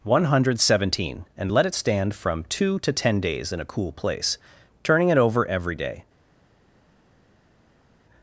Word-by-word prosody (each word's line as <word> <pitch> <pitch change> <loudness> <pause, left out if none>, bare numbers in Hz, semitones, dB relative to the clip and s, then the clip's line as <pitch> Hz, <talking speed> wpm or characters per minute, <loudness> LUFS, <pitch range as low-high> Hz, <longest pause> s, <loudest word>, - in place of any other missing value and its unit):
One 180 - +3
hundred 130 -5 +2
seventeen, 100 -4 +2
and 95 -1 -5
let 105 - +4
it 190 - -2
stand 100 0 0
from 80 -6 -4
two 195 -1 0
to 150 - -1
ten 120 -7 +1
days 95 - -4
in - - -6
a - - -8
cool - - -6
place, - - -2 0.5
turning 165 +3 +4
it 165 - +4
over 120 -1 +4
every 90 -2 -3
day. - - -8
115 Hz, 155 wpm, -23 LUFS, 100-150 Hz, 0.5 s, let